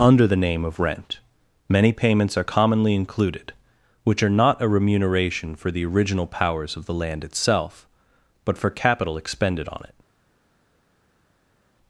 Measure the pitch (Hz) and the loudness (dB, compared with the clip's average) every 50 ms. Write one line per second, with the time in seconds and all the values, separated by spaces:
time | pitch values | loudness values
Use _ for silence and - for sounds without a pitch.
0 | 123 123 131 120 117 101 98 92 92 85 82 82 82 82 80 - 87 80 73 - | 8 8 8 8 6 4 4 2 0 0 -2 -2 -4 -6 -4 -2 -2 -2 -2 -6
1 | - _ - - _ _ _ _ _ _ _ _ _ - 95 98 104 117 113 - | -12 _ -18 -18 _ _ _ _ _ _ _ _ _ 0 2 4 4 2 2 2
2 | - 117 107 104 101 98 - 95 87 - - 107 107 110 110 110 110 107 104 98 | 0 2 2 2 0 0 -2 -4 -4 -2 0 2 2 2 2 2 2 0 0 0
3 | 92 - - - 104 92 78 - - - - _ _ _ _ _ _ _ _ _ | -2 -4 -2 -2 -2 -2 -2 -6 -14 -16 -20 _ _ _ _ _ _ _ _ _
4 | _ 113 104 - 110 101 101 107 117 139 135 - 123 110 104 101 101 101 104 101 | _ -2 0 2 2 2 2 4 4 2 2 0 0 0 2 2 2 2 2 2
5 | 98 92 92 92 92 87 87 - - 80 78 - - 92 85 87 85 85 87 101 | 0 0 0 0 0 -2 -4 -6 -10 -10 -12 -6 -6 -6 -4 -2 -4 0 2 0
6 | 104 98 98 95 87 80 - - 92 87 85 80 76 76 - 82 80 - 87 85 | 2 2 0 -4 -4 -6 -2 -2 -2 -2 0 -4 -8 -10 -10 -12 -8 -6 -6 -4
7 | 85 80 78 76 71 76 - - - - 110 90 78 - - - _ _ _ _ | -4 -6 -6 -8 -10 -10 -8 -4 0 0 0 0 -2 -6 -12 -20 _ _ _ _
8 | _ _ _ _ _ _ _ _ _ - 95 - - 101 - - - 123 120 - | _ _ _ _ _ _ _ _ _ -6 -4 -2 -4 -4 -4 0 0 0 0 0
9 | 95 82 78 80 - - - - 104 95 90 80 73 - - - - - _ _ | -4 -6 -6 -8 -8 -10 -4 -2 -2 -2 -2 -4 -6 -10 -12 -14 -18 -20 _ _
10 | _ _ _ _ _ _ _ _ _ _ _ _ _ _ _ _ _ _ _ _ | _ _ _ _ _ _ _ _ _ _ _ _ _ _ _ _ _ _ _ _
11 | _ _ _ _ _ _ _ _ _ _ _ _ _ _ _ _ _ | _ _ _ _ _ _ _ _ _ _ _ _ _ _ _ _ _